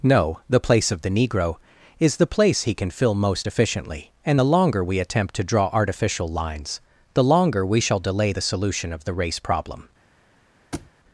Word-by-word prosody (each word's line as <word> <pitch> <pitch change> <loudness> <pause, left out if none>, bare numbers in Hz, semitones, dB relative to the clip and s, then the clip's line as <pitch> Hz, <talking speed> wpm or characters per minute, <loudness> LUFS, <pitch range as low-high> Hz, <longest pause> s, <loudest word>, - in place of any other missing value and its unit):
No, 125 - +3
the 125 - +5
place 115 -3 +3
of 80 - -5
the 95 - -3
Negro 100 -7 0 0.4
is 160 -3 +3
the 175 - +5
place 210 0 +2
he 110 - -1
can 100 -1 -5
fill 120 +5 0
most 100 -2 -1
efficiently - - -2
and 145 -3 +2
the 130 - +4
longer 150 - +3
we 95 +2 -2
attempt 90 +2 -2
to 110 - -1
draw 95 +2 +1
artificial 105 -4 -1
lines 80 -3 -6 0.3
the 135 - +5
longer 155 - +3
we 110 +5 +2
shall 100 - +1
delay 100 +3 -1
the 95 -1 -3
solution 95 -2 -2
of 80 -2 -11
the 100 - -5
race 85 -3 -3
problem. - - -5
100 Hz, 185 wpm, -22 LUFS, 90-125 Hz, 0.4 s, the